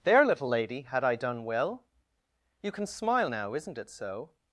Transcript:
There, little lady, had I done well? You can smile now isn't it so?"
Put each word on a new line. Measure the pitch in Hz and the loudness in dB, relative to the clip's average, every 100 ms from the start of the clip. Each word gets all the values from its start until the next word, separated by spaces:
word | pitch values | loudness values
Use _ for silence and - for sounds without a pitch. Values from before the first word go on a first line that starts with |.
There, | 175 240 | 8 8
little | 277 180 135 | 8 2 2
lady, | 117 113 127 | 0 0 -6
had | 135 131 | -4 0
I | 127 117 | 2 0
done | 127 120 | -2 -4
well? | 113 113 156 254 _ _ _ _ _ _ _ _ | -4 -2 -2 -4 _ _ _ _ _ _ _ _
You | 208 | -8
can | 202 208 | -6 -8
smile | - 220 247 170 | -4 0 0 0
now | 110 101 | -4 -4
isn't | 135 175 120 | -6 -8 -12
it | 101 | -14
so?" | - 101 98 156 _ _ | -10 -10 -10 -12 _ _